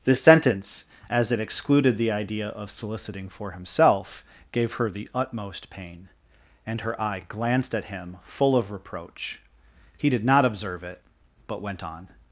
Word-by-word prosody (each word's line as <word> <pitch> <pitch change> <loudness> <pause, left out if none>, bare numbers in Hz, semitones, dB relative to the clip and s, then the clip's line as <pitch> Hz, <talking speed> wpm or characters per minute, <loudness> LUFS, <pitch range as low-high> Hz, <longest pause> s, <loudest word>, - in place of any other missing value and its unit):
This 130 0 +4
sentence, 130 -12 +6 0.3
as 120 0 +2
it 115 - +1
excluded 130 +1 +3
the 115 -1 +1
idea 105 0 -4
of 105 -1 -10
soliciting 105 -3 -7
for 100 +2 -10
himself, 90 -2 +2 0.3
gave 115 -1 -1
her 120 -2 0
the 105 +1 -10
utmost 120 -6 -5
pain; 90 -1 -15 0.6
and 110 0 -6
her 115 0 -5
eye 100 -3 -3
glanced 120 +5 -1
at 110 - -3
him, 90 -2 -11
full 135 +7 +1
of 115 -5 0
reproach. 100 -2 -10 0.5
He 145 - +1
did 125 -6 0
not 135 +2 +6
observe 100 -7 -3
it, 90 0 -12 0.5
but - - -7
went 100 -4 -8
on. 80 +3 -11
105 Hz, 160 wpm, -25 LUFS, 95-120 Hz, 0.6 s, sentence